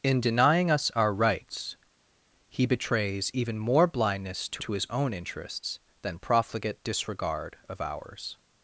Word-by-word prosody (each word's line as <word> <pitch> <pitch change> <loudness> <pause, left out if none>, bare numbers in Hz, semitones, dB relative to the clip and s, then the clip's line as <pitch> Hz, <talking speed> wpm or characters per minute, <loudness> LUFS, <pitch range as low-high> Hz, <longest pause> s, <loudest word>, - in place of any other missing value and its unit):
In 135 -1 +4
denying 145 +9 +5
us 150 -1 +4
our 110 -2 +4
rights, 110 0 0 0.7
he 125 - +1
betrays 105 -6 0
even 120 -4 -2
more 130 +10 +6
blindness 100 - -2
to - - -5
to 110 - -5
his 100 -2 -1
own 130 +1 -1
interests 85 -3 -6 0.2
than 85 - -5
profligate 110 -2 0
disregard - - -3
of - - -10
ours!" - - -7
115 Hz, 140 wpm, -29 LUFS, 105-130 Hz, 0.7 s, more